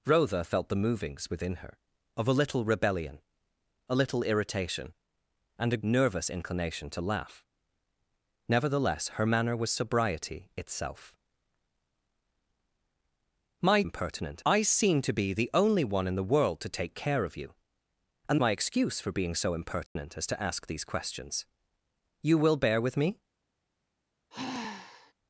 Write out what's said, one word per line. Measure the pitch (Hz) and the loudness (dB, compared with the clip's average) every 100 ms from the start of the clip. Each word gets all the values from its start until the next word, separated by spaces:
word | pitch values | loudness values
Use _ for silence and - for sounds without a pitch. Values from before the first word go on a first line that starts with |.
Rotha | - 160 147 92 | 4 4 4 0
felt | 82 98 85 | 0 -2 0
the | |
movings | 98 107 113 80 69 - | 0 0 0 -4 -8 -8
within | 87 90 90 | -4 -4 -6
her | - - _ _ _ - | -10 -18 _ _ _ -2
of | 117 | 0
a | |
little | 131 143 135 | 2 2 0
rebellion, | 110 107 107 92 76 67 _ _ _ _ _ _ - | 0 2 2 0 -4 -12 _ _ _ _ _ _ -2
a | |
little | 131 131 123 | 0 2 0
irritation, | 110 107 101 101 90 - 64 - _ _ _ _ _ - | 2 2 2 -2 -4 -6 -10 -16 _ _ _ _ _ -4
and | 120 | -2
a | 113 | 0
nervous | 104 123 131 90 - | 2 4 4 0 -4
inclination | 90 - 90 85 - 73 | -6 -4 -2 -2 -4 -8
to | - | -4
laugh; | 90 104 - - _ _ _ _ _ _ _ _ _ _ - | -2 -2 -6 -18 _ _ _ _ _ _ _ _ _ _ 0
nevertheless | 120 143 143 117 76 - | 0 2 2 0 0 -6
her | - 110 | -2 2
manner | 117 117 117 | 2 0 -2
was | 113 | -2
sobriety | - 113 120 110 78 - - - - | -4 0 0 0 -2 -8 -12 -10 -12
itself. | - - 69 69 - _ _ _ _ _ _ _ _ _ _ _ _ _ _ _ _ _ _ _ _ _ _ _ _ _ | -10 -8 -8 -8 -18 _ _ _ _ _ _ _ _ _ _ _ _ _ _ _ _ _ _ _ _ _ _ _ _ _
"My | 180 208 | 4 4
impertinent, | 87 - 87 - 78 73 147 | 2 -4 -6 -4 -8 -2 2
I | 208 | 2
seem | 214 - 208 151 | 2 2 4 4
to | 131 | 2
be | 107 98 | 0 0
the | 95 123 | 0 2
only | 165 208 202 | 4 4 4
one | 120 98 92 | 2 0 0
in | |
the | 92 95 | 0 2
world | 147 117 82 | 2 2 0
to | - | -8
take | - 87 | -6 -6
care | - 147 139 | -4 -2 0
of | 87 76 | -2 -6
you; | 67 _ _ _ _ _ _ _ - | -12 _ _ _ _ _ _ _ 0
and | 151 | 2
my | 120 | 4
excuse | 101 - 247 233 - | 2 0 0 0 -2
for | 104 | -4
being | 95 87 | -2 -2
so | 85 98 | 0 0
impertinent | 82 - 90 80 80 73 - | -2 -4 -6 -6 -10 -10 -8
as | - | -6
to | - | -4
ask | 98 - - | -4 -6 -8
these | 80 | -8
questions. | - 90 - - 67 - - _ _ _ _ _ _ _ | -6 -6 -6 -10 -8 -10 -10 _ _ _ _ _ _ _
You | 147 160 | 2 4
will | 156 151 | 6 4
bear | 123 113 | 4 4
with | 123 143 | 2 2
me? | 156 220 _ _ _ _ _ _ _ _ _ _ _ - 262 240 220 202 185 - - _ | 0 -2 _ _ _ _ _ _ _ _ _ _ _ -10 -8 -6 -8 -10 -16 -20 -20 _